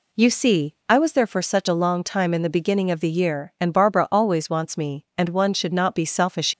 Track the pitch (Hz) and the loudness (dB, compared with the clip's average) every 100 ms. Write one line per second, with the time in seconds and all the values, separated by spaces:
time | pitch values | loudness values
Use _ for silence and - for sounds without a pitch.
0 | _ - 233 - 254 180 147 _ - 247 | _ 2 2 4 2 2 0 _ 0 2
1 | 320 - 233 190 - 196 - 170 175 175 | 4 0 0 -2 -2 -2 0 0 0 -2
2 | 180 202 175 170 170 170 165 202 185 165 | -4 -2 0 0 0 -2 0 0 0 -2
3 | 165 165 175 147 147 _ 175 175 208 190 | -2 0 -2 -2 -10 _ 0 2 2 2
4 | - 202 220 170 - 160 160 - 147 139 | 2 0 2 0 -2 -4 -4 -6 -6 -6
5 | _ - 175 180 196 190 175 180 185 - | _ -4 -2 0 0 0 -2 0 0 -2
6 | 165 - 180 - 151 | -4 -2 -2 -2 -4